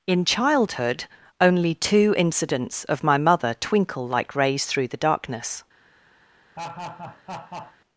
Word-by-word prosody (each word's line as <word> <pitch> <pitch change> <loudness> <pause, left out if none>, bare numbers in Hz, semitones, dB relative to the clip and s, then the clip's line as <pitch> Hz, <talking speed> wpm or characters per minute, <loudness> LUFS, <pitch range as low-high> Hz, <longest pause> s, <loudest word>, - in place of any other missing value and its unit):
"In 180 -1 +1
childhood 210 - +1 0.3
only 180 -2 +4
two 210 +5 +3
incidents 160 -6 -1
of 150 -1 -4
my 145 -2 +4
mother 150 -6 +2
twinkle 135 - -2
like 125 +4 -3
rays 135 0 +1
through 135 -2 -2
the - - -11
darkness. 155 0 -3
155 Hz, 105 wpm, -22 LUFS, 135-180 Hz, 0.3 s, only